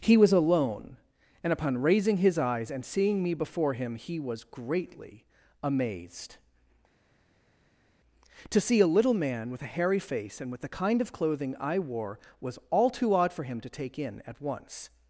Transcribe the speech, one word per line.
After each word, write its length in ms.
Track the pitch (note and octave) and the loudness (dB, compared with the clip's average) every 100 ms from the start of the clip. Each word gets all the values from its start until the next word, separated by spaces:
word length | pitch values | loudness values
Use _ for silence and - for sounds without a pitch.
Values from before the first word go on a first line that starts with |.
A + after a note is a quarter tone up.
He 160 | - A3+ | 6 8
was 160 | G3+ | 8
alone 640 | F#3 D#3 E3+ C3 G2+ - - _ _ _ _ | 8 6 4 2 -4 -12 -20 _ _ _ _
and, 100 | E3 | -2
upon 240 | E3+ D#3 B2 | 0 0 2
raising 400 | C#3+ G#3 G3 G3 | 4 4 4 4
his 200 | F#3+ E3 | 4 4
eyes 320 | B2 A#2+ A2+ | 0 -2 -4
and 140 | C3 | -8
seeing 400 | - G3 G3 G3+ | -4 0 0 0
me 100 | F3+ | -2
before 400 | E3 D3+ - D3+ | -2 -4 0 0
him, 220 | A#2+ B2 | 0 -4
he 240 | A2+ - E3 | -6 -8 -6
was 260 | C3+ A2+ | -6 -8
greatly 800 | - - A#2+ F3 E3+ - G#2 G#2 _ _ _ _ | -10 -12 -4 -2 -4 -14 -18 -18 _ _ _ _
amazed. 760 | C#3+ C3+ B2 F#2 F2 - - - _ _ _ _ _ _ _ _ _ _ _ _ _ _ _ _ _ _ _ - - | -2 0 -2 -4 -12 -16 -16 -18 _ _ _ _ _ _ _ _ _ _ _ _ _ _ _ _ _ _ _ -20 0
To 100 | G#3+ | 0
see 200 | - A#3 | 4 4
a 60 | F3+ | 6
little 280 | F3 B3+ | 4 4
man 360 | A3 C#3+ A#2 A2+ | 2 0 -4 -6
with 120 | B2 | -10
a 40 | C3 | -8
hairy 320 | F3 F3 G3 | -2 0 0
face 420 | - B2 G#2 - | -2 -6 -6 -10
and 120 | B2+ | -10
with 80 | B2 | -10
the 80 | C#3 | -12
kind 320 | - F#3 A#3 | -4 0 0
of 120 | A#3+ | -2
clothing 440 | - D#3+ D3 C#3 C3 | -2 -2 -2 -4 -6
I 200 | C#3+ F#3 | -2 -2
wore, 420 | D#3 A#2 G#2 G#2 - _ | -2 -6 -6 -10 -18 _
was 180 | C3 - _ | -10 -10 _
all 200 | F3+ B3 | 2 2
too 240 | - A#3 | 2 2
odd 180 | F#3+ F3+ | 2 2
for 120 | - | -2
him 160 | B2+ A#2 | -8 -8
to 80 | - | -10
take 280 | - C3 - | -10 -10 -6
in 240 | C3+ G2+ - | -8 -8 -14
at 160 | A2+ | -10
once. 480 | C#3+ B2 - - - _ | -8 -8 -10 -12 -12 _